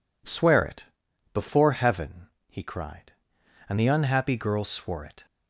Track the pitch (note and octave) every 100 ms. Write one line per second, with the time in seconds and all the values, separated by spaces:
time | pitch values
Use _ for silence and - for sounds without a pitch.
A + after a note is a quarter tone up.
0 | _ _ - - E3 C3+ D#2 - - _
1 | _ _ _ - - D3 D3+ B2+ B2 F#2
2 | D2 F2 F2 _ _ - - F#2 D2+ D#2
3 | _ _ _ _ _ _ - G#2 A#2 D3+
4 | C#3+ C3 C3 A#2+ G#2+ G#2 G2+ - - E2
5 | C#2+ - _ _